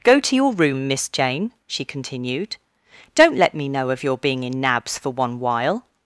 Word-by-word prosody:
"Go 250 +3 +8
to 275 -1 +1
your 270 0 +3
room, 140 -8 +1
Miss 135 0 -1
Jane," 140 - -1 0.2
she 140 - -4
continued. 130 - -6 0.6
"Don't 320 0 +7
let - - +4
me 145 -3 -5
know 135 -2 -2
of 130 +1 -3
your 135 -2 -1
being 130 -3 -1
in 125 +1 -5
Nab's 125 -3 0
for 140 - -5
one 125 -1 -3
while." 125 - -1
135 Hz, 200 wpm, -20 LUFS, 130-170 Hz, 0.6 s, Go